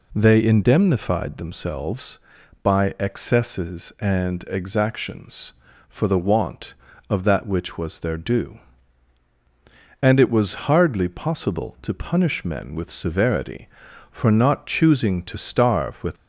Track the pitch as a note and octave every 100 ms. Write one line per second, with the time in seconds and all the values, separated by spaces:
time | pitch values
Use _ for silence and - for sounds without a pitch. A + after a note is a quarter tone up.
0 | _ B2 A2 A2 A2 A2 G2 D3 G3 C3
1 | - F2 D2+ D2 E2 - F2 C#2+ D#2 E2
2 | - - _ _ _ _ G2+ G2 G2 -
3 | G2 - - A#2+ A#2 - E2+ F2 - -
4 | G#2 F#2+ F#2 F2+ - F#2+ F#2 G#2+ A2 -
5 | - - - - - _ _ _ _ -
6 | G2+ F#2+ F#2 A2 E2 - - - _ -
7 | _ G2 G2+ G2 G2+ F#2+ - - E2 -
8 | E2 E2 E2 A#2+ C#2+ - _ _ _ _
9 | _ _ _ _ _ _ _ _ _ _
10 | C3 C3 A#2+ A2 G2+ - - D#3 E3+ G#2+
11 | F2+ - D#3+ D#3+ - D#2+ A#1+ - - -
12 | - F3 E3+ - F2 C#2 A1+ D#2 E2+ -
13 | F2 F2 A#2+ F2+ B1+ A1 - - - -
14 | - - A#2 G#2+ B2+ - - - D#3+ C#3
15 | G#2+ F2+ - - - - B2 F#2+ B1 -
16 | F2 -